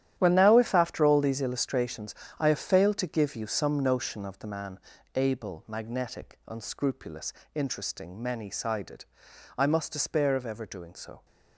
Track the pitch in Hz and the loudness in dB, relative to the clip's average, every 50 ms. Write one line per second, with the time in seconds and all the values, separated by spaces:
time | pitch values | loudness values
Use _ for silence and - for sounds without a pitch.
0 | _ _ _ _ 185 175 180 185 190 208 226 240 240 - - 175 170 - - - | _ _ _ _ 2 4 6 8 8 8 8 8 6 6 4 2 2 2 2 2
1 | 156 147 147 147 143 139 135 139 139 123 127 123 - - - 127 123 120 - - | 4 6 6 6 4 2 0 0 -2 -2 -2 -4 -4 -2 0 0 0 -2 -4 -10
2 | 107 107 - - - - - - 160 151 151 - - - 190 185 196 208 202 - | -10 -12 -12 -16 -18 -20 -8 0 2 2 2 2 2 4 4 6 6 4 2 0
3 | 190 151 - 160 151 143 - 117 107 104 - - 151 147 147 143 135 131 127 123 | -4 -2 2 2 2 2 0 -8 -8 -6 -4 -2 0 0 0 2 2 2 2 0
4 | - - - 110 101 98 95 _ - 107 104 101 101 98 95 - _ - - _ | -2 -6 -8 -8 -8 -8 -8 _ -10 -8 -8 -8 -8 -10 -12 -14 _ -20 -20 _
5 | _ _ _ 131 135 135 131 127 - 101 85 80 _ - 107 110 110 110 120 127 | _ _ _ 0 0 0 0 -2 -4 -8 -8 -8 _ -8 -8 -8 -6 -4 -4 -4
6 | 127 - - - - _ - _ _ - 113 117 - - - - 143 135 131 _ | -4 -6 -8 -12 -14 _ -20 _ _ -12 -12 -10 -10 -12 -6 -2 -2 -2 -2 _
7 | - 92 78 78 - - - - - _ _ 151 143 123 - - 98 - - - | -12 -12 -12 -10 -10 -12 -14 -14 -20 _ _ -4 -4 -4 -4 -6 -8 -8 -8 -10
8 | 82 85 90 107 120 123 123 113 107 98 - - - 117 110 107 95 - 69 - | -10 -12 -10 -6 -4 -4 -4 -4 -6 -8 -8 -6 -2 -2 -2 -2 -4 -8 -12 -18
9 | - _ _ _ - - - - - - - - 135 143 156 165 - - - 143 | -18 _ _ _ -20 -20 -20 -20 -20 -14 -2 0 0 2 2 0 0 -4 -6 -6
10 | - - - 156 147 139 135 131 123 117 107 110 113 - - 95 85 85 87 - | -6 -2 0 0 2 2 0 0 -2 -6 -8 -8 -10 -10 -10 -12 -12 -12 -14 -16
11 | - - 62 - _ _ _ _ _ _ _ | -16 -16 -16 -18 _ _ _ _ _ _ _